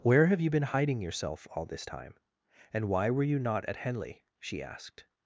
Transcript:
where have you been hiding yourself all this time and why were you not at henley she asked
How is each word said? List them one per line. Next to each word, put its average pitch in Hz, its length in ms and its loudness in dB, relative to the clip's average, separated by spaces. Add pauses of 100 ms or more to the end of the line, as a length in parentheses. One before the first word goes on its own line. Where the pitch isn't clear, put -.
where 139 240 8
have 185 140 4
you 160 80 4
been 147 240 0
hiding 135 300 0
yourself 82 520 -6
all 82 120 -6
this 80 200 -10
time 64 320 -12 (560)
and 110 160 -2
why 98 220 2
were 135 140 2
you 143 160 0
not 113 260 -2
at 104 120 -6
henley 113 480 -8 (140)
she - 240 -8
asked - 440 -16 (200)